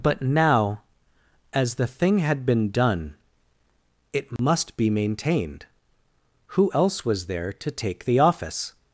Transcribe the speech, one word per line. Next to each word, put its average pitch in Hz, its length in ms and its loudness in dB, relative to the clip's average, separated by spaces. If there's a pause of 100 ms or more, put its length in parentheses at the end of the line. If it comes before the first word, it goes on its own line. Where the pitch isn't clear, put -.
But 147 180 0
now, 131 600 2 (720)
as 131 220 0
the 123 120 -2
thing 196 320 0
had 147 260 -2
been 113 260 2
done, 95 440 0 (960)
it - 180 -6
must 127 440 -2
be 110 140 0
maintained. 107 760 -2 (880)
Who 190 200 4
else 185 300 0
was 98 220 -2
there 90 280 -6
to - 160 -8
take - 360 -6
the 123 140 4
office? 151 540 0 (200)